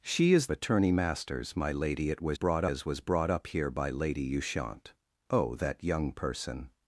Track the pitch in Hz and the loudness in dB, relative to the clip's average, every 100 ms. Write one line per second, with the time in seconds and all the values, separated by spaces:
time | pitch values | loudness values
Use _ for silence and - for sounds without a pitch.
0 | - - 175 180 135 76 - 110 98 90 | -4 4 6 6 4 -4 2 4 6 4
1 | 85 78 - 65 60 - 73 71 76 71 | 2 -2 -6 -6 -4 -2 -2 0 -2 0
2 | 76 78 80 73 90 82 87 71 80 71 | -2 -2 -2 0 0 2 0 -2 -4 -6
3 | - 87 82 87 - 82 71 67 69 65 | 0 0 2 0 -2 -4 -2 -2 -4 -2
4 | 78 69 67 69 - 78 60 - - _ | -2 -2 -2 -2 -2 -4 -6 -10 -18 _
5 | _ _ _ 127 62 60 76 - 85 80 | _ _ _ 0 0 -2 -4 -2 -2 0
6 | 73 - 69 - - 64 64 _ | -2 -2 -6 -4 -8 -10 -12 _